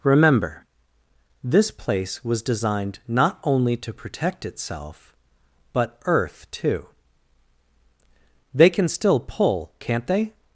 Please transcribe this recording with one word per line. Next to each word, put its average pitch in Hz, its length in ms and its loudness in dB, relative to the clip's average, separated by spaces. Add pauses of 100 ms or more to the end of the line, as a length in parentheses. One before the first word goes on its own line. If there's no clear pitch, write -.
Remember, 139 600 4 (760)
this 151 280 2
place - 520 -6
was 117 180 -2
designed 104 640 -4
not 131 360 0
only 123 340 0
to 117 160 -12
protect - 520 -8
itself, 78 680 -12 (600)
but 120 320 -2
Earth, 120 460 -2
too." 101 360 -4 (1700)
"They 151 160 8
can 185 180 0
still 170 320 0
pull, 107 600 -2
can't 120 280 -4
they?" 214 260 -2 (220)